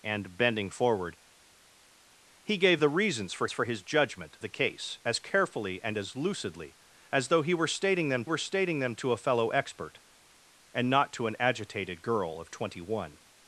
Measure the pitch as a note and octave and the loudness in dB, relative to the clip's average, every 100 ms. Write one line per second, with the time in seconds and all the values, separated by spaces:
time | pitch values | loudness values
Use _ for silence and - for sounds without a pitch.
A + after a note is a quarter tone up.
0 | G#2+ G#2 F#2 F2+ A#2+ A2 G2 - B2 G#2 | -2 -4 -4 2 2 2 -4 0 2 2
1 | F2 - - - - _ _ _ - - | -2 -8 -20 -20 -20 _ _ _ -20 -20
2 | - - - - - G#3 F#3 E3 D3 D#3 | -20 -20 -20 -14 -2 4 6 8 4 4
3 | G#3+ B2 F#2 - A#2 - A#2 A2+ - D3+ | 2 0 -6 -2 -2 0 -2 -2 0 2
4 | C3+ - D#2+ - G#2+ - B2+ - - - | 2 -2 -14 -12 -12 -2 -2 -2 -12 -6
5 | A#2+ A2+ - G3 F3+ B2+ G2 F#2 A2+ G#2+ | -4 -4 0 0 0 -2 -4 -4 -2 -2
6 | G2 B2+ F3 G3 G2 E2 D2 - - - | -4 -4 -4 -2 -6 -8 -14 -16 -20 -20
7 | - C#3 B2 E3 D3+ E3+ D#3+ - G3 F#3 | -2 0 4 2 4 0 0 0 0 2
8 | D3+ B2+ A#2 E3 - F#3+ F#3 D3+ B2+ A2+ | 2 0 0 -4 -2 0 0 0 -2 -2
9 | C3+ A#2 - A#2+ A2+ C#3 C3 - D#2+ - | 0 0 2 2 2 0 -2 -10 -12 -14
10 | - _ _ - _ _ - B2 B2 C#3 | -20 _ _ -20 _ _ -8 -2 2 2
11 | C#3 - A2+ A2 B2 A2 G#2 G#2 F#2 F2 | 2 -2 -4 2 0 0 -6 -6 -6 -6
12 | A#2 A2+ E2+ D#2+ E2 - G#2 F2 F2 A2 | -2 0 0 -6 -12 -8 -8 -6 -6 -6
13 | E2 D2 - _ | -6 -14 -20 _